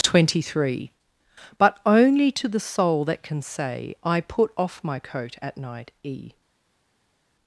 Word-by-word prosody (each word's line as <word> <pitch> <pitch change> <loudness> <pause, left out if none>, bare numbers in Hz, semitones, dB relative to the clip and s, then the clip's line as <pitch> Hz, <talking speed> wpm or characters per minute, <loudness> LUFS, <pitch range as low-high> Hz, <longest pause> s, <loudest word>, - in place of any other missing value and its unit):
Twenty 165 -2 +4
three 140 -5 -3 0.7
but 200 0 +5
only 265 +6 +6
to 260 - -3
the 220 -1 -3
soul 170 -6 0
that 165 +2 -3
can 150 -3 -7
say, 135 -2 -7
I 170 0 +1
put 225 +6 -1
off 180 0 -4
my 140 -6 -6
coat 125 -3 -9
at 140 - -10
night 120 -3 -12
e 135 -2 -11
165 Hz, 145 wpm, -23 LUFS, 140-205 Hz, 0.7 s, only